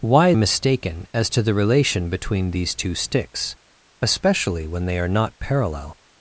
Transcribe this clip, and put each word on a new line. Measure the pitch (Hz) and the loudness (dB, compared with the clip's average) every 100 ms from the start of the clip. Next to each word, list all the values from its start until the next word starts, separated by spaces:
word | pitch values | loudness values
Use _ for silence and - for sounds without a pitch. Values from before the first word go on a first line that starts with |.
Why | 113 139 180 135 | 4 4 6 4
mistaken | 104 - 135 131 87 82 90 117 | 2 2 0 0 -2 -8 -6 -4
as | 110 | 0
to | - | 0
the | 110 101 | 2 2
relation | 104 135 139 98 87 | 4 2 2 -2 -2
between | 90 - 98 92 | -4 -2 -2 0
these | 90 87 - | -2 -4 -4
two | 95 | -4
sticks, | 85 - 139 - - - - _ _ _ _ | -4 -2 -2 -4 -8 -10 -10 _ _ _ _
especially | 113 - 185 196 - 85 78 | -2 2 0 0 -2 -4 -4
when | 87 90 | -4 -2
they | 90 | 0
are | 87 | 0
not | 101 110 _ | 2 0 _
parallel? | - 139 101 73 76 - _ _ | -2 -2 -2 -4 -12 -18 _ _